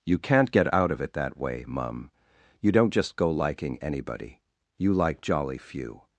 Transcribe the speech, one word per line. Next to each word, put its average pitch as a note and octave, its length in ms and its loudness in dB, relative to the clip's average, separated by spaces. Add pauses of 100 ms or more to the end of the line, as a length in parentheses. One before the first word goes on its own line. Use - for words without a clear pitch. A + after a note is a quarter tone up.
"You F2 120 2
can't C3+ 340 2
get F#2 220 4
out F2+ 180 2
of C2+ 100 -4
it C#2 120 -6
that C#2 240 -4
way, B1+ 280 -6
Mum. B1 440 -8 (500)
You G#2 120 4
don't A2 200 4
just - 240 -2
go E2+ 140 2
liking D2 520 -2
anybody. C2+ 580 -8 (380)
You G2 160 2
like E2 260 0
jolly C#2 380 -2
few. A#1+ 440 -12 (160)